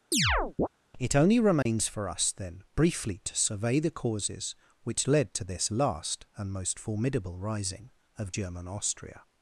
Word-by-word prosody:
It 125 Hz, +1 st, -1 dB
only 190 Hz, +12 st, +7 dB
remains 130 Hz, -, +4 dB
for -, -, -6 dB
us, -, -, +2 dB
then, 95 Hz, 0 st, -12 dB
briefly 145 Hz, -, +1 dB
to -, -, -4 dB
survey 120 Hz, +6 st, +3 dB
the 165 Hz, +1 st, 0 dB
causes 110 Hz, -7 st, -3 dB, 0.3 s
which 115 Hz, -1 st, 0 dB
led 145 Hz, -1 st, +4 dB
to -, -, -2 dB
this 90 Hz, -2 st, -1 dB
last -, -, -1 dB
and 100 Hz, -2 st, -7 dB
most 95 Hz, -1 st, -2 dB
formidable 110 Hz, -4 st, -3 dB
rising 105 Hz, +3 st, -5 dB, 0.3 s
of 105 Hz, -5 st, -8 dB
German 90 Hz, -3 st, -6 dB
Austria. 100 Hz, +2 st, -4 dB
110 Hz, 145 wpm, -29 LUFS, 95-135 Hz, 0.3 s, only